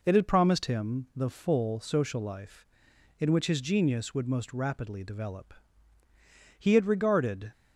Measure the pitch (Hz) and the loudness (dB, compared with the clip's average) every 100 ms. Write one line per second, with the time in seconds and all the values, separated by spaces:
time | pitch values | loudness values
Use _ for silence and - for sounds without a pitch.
0 | - 202 190 190 180 180 - 117 107 127 | 4 2 4 4 4 2 0 -4 -2 -6
1 | 127 127 127 - - 143 113 113 - 151 | -8 -6 -6 -4 -2 0 0 -6 -2 -2
2 | 139 123 104 95 101 - _ _ _ _ | 0 -4 -6 -10 -14 -20 _ _ _ _
3 | _ _ 151 165 160 151 131 208 160 117 | _ _ 2 2 2 -4 0 2 2 0
4 | - 139 123 131 113 127 135 135 107 101 | -4 -6 -2 -4 -4 -6 -6 -6 -10 -10
5 | 95 104 107 95 - - _ _ _ _ | -10 -8 -8 -10 -16 -20 _ _ _ _
6 | _ _ _ - - _ 202 220 196 208 | _ _ _ -20 -20 _ 4 4 4 0
7 | 214 202 123 98 107 _ _ | 2 2 0 -4 -12 _ _